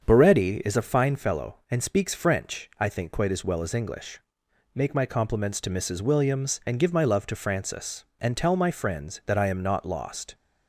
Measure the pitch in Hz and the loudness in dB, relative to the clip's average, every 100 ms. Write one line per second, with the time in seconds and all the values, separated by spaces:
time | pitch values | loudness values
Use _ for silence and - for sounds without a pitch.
0 | - 117 170 165 92 101 104 113 - 127 | 8 8 10 8 4 -2 -2 -2 0 2
1 | 131 139 110 80 57 - _ 123 - 196 | 2 0 -2 -2 -6 -14 _ -4 0 0
2 | 190 - 175 117 - - - _ 104 - | 0 0 0 0 -2 -12 -14 _ -4 -4
3 | 82 - 101 92 95 85 87 117 110 - | -6 -2 0 0 -2 -2 -2 -4 -4 -8
4 | - - _ _ _ _ _ - 139 139 | -12 -18 _ _ _ _ _ -4 -2 0
5 | 127 123 113 107 104 - 101 92 - 87 | 0 0 0 -2 -2 -4 -4 -4 -4 -4
6 | 110 147 139 135 135 - - 120 175 170 | 2 2 2 0 -4 -6 -4 0 0 2
7 | 143 101 - - 104 98 - - - - | 2 0 -2 -6 -2 -4 -4 -10 -10 -14
8 | _ _ 120 120 170 185 175 - 113 80 | _ _ -4 0 0 2 0 0 -4 -4
9 | 73 - - 101 101 92 92 98 90 82 | -8 -10 -2 0 2 0 0 -2 -2 -6
10 | 50 - - - _ _ | -6 -10 -14 -18 _ _